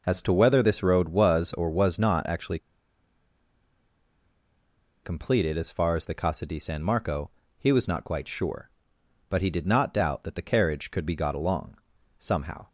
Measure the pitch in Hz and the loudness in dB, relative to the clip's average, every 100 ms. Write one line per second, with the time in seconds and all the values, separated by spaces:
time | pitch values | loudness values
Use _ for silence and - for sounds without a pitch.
0 | - 90 - 90 120 131 107 98 92 90 | -2 -2 2 6 6 6 4 2 4 4
1 | 82 90 101 82 85 - 85 80 98 85 | 4 4 4 4 0 -2 -2 2 2 2
2 | 110 85 - 82 - 87 _ _ _ _ | 2 2 -2 -6 -4 -8 _ _ _ _
3 | _ _ _ _ _ _ _ _ _ _ | _ _ _ _ _ _ _ _ _ _
4 | _ _ _ _ _ _ _ _ _ _ | _ _ _ _ _ _ _ _ _ _
5 | - 82 - 127 78 78 - - 85 82 | -8 -8 0 0 2 -2 -4 -2 0 0
6 | - 82 82 - - 80 - 78 85 117 | -4 -4 -2 -2 -6 -8 -6 -4 -2 -2
7 | - 73 73 _ _ _ 135 131 - 82 | -2 -6 -8 _ _ _ 2 2 0 -4
8 | - 76 71 - 85 - - _ _ _ | -4 -6 -6 -4 -4 -4 -14 _ _ _
9 | _ _ _ 92 92 82 80 120 135 104 | _ _ _ 0 0 0 0 0 2 0
10 | 80 71 - - - 117 87 73 - - | -2 -2 -8 -10 -2 2 2 -2 -6 -6
11 | 80 78 76 71 82 90 - - _ _ | -4 -2 -2 -2 -2 -4 -6 -20 _ _
12 | _ _ - 87 69 73 - | _ _ -4 -4 -4 -12 -16